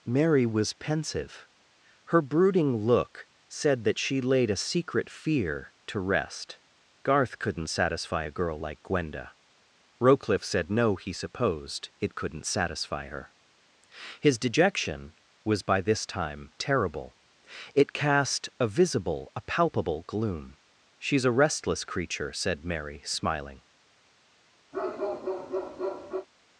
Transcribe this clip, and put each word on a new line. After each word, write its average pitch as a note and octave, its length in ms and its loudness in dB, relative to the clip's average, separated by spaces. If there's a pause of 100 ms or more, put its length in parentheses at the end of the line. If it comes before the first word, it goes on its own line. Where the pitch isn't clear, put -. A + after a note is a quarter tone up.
Mary C3+ 420 4
was G#2+ 260 2
pensive. - 720 -4 (580)
Her E3 180 4
brooding D#3 540 4
look G#2+ 500 2 (200)
said C3+ 360 0
that G#2 160 2
she C3+ 200 -2
laid B2+ 300 4
a G2+ 60 2
secret - 560 -2
fear F2+ 640 -2 (100)
to - 140 -6
rest. - 600 -2 (440)
"Garth C#3 340 2
couldn't E2+ 320 -4
satisfy E2 540 -2
a D#2 100 -6
girl D#2+ 300 -2
like D2+ 240 -8
Gwenda." D#2 500 -4 (680)
Rowcliffe A#2+ 460 4
said E2+ 240 0
no, G#2+ 280 2
he F#2 160 -8
supposed E2+ 760 -4 (100)
it G2+ 160 -4
couldn't D2+ 300 -6
satisfy D#2 640 -4
her. C#2 260 -12 (880)
His C#3+ 160 6
dejection G#2+ 800 0 (280)
was G#2+ 200 0
by G2 180 2
this G#2 240 2
time D2 540 -6
terrible. E2 580 -2 (580)
It C#3+ 180 4
cast C#3+ 680 0
a B2+ 80 2
visible, F#2+ 680 0
a B2 60 -6
palpable G2+ 640 -2
gloom. F2 540 -4 (420)
"She's C3 260 0
a B2 140 4
restless C#3 460 0
creature," D#2+ 480 -6
said E2 340 -4
Mary, D2+ 400 -6
smiling. C#2+ 560 -4 (3000)